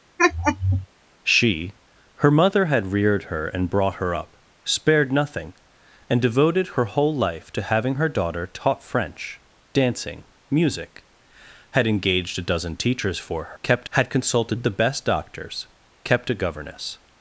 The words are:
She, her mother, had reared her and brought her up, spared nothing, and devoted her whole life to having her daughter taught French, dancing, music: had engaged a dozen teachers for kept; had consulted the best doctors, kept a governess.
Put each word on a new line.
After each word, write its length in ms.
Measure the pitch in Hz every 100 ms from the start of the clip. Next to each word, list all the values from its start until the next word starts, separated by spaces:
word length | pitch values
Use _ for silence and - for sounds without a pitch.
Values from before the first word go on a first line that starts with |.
| _ - 339 - 294 294 - - - _ _ _
She, 500 | - - 120 80 90 - _ _ _
her 160 | - 147
mother, 340 | 147 190 202
had 260 | 175 131 98
reared 340 | 101 104 101
her 220 | - 82 78
and 220 | 92 90
brought 260 | 95 98
her 180 | - 90
up, 220 | 82 78 _ _ _
spared 480 | - - - 156 135
nothing, 400 | 139 143 - 80 - _ _ _ - _
and 120 | 120
devoted 480 | 123 117 156 175 180
her 160 | -
whole 300 | 113 - 151
life 360 | 147 95 82 -
to 80 | -
having 340 | 101 110 123
her 140 | 135 160
daughter 380 | 113 85 82 87
taught 360 | - 135 -
French, 580 | - 123 92 - - - _ _ _
dancing, 540 | 139 127 113 - 82 - _ _
music: 540 | 143 160 - 80 - _ _ _ - - - _
had 160 | 135 113
engaged 520 | 104 95 92 90 -
a 80 | 87
dozen 280 | 85 85
teachers 440 | 80 123 127 98 85
for 360 | - 82 78 -
kept; 280 | - 123 -
had 200 | - 127
consulted 540 | 135 - 120 113 113
the 80 | 120
best 340 | 98 117 139
doctors, 600 | - 85 - - 85 - - _ _ _
kept 280 | - 123 -
a 40 |
governess. 600 | 107 90 76 73 - - - _ _